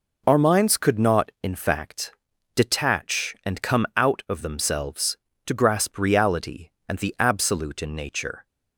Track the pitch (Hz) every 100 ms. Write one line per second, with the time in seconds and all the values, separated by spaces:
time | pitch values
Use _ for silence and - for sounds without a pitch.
0 | _ _ - 147 151 180 208 - - 107
1 | 113 110 - _ 95 90 - 78 76 -
2 | - _ _ _ _ - 113 - 143 98
3 | - - - - 98 90 - 123 - -
4 | 135 - - 98 80 76 - 76 71 -
5 | - - _ _ - 123 120 107 - -
6 | 98 101 104 85 - - 85 _ - 95
7 | 98 - 120 104 - 90 76 - 78 78
8 | 71 - - - _ _ _